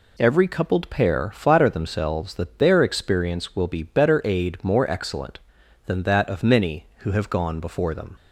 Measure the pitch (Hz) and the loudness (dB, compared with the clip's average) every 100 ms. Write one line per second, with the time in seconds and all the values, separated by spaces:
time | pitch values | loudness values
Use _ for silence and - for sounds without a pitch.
0 | _ - 117 156 185 - 170 180 - - | _ 2 2 4 0 0 0 0 -2 0
1 | 98 69 92 - - 160 131 87 80 - | 2 2 -4 -2 2 4 4 0 -6 -4
2 | 78 78 90 - 85 - 151 185 131 - | -4 -4 -6 -8 -8 0 4 4 2 -2
3 | - 92 87 87 - - 87 85 78 - | -2 0 0 -4 -6 -4 -4 -4 -2 0
4 | 151 156 - 92 90 87 95 107 135 85 | 2 2 0 -2 -2 -4 0 0 0 -4
5 | - 73 65 - _ _ _ _ - 92 | -6 -10 -10 -14 _ _ _ _ -6 -4
6 | 92 101 - 98 113 123 90 76 - _ | 2 2 0 0 2 4 2 -6 -14 _
7 | 110 101 98 98 85 80 82 - 87 - | -2 -2 -2 -2 -2 -4 -6 -4 -4 -4
8 | 80 82 _ | -10 -16 _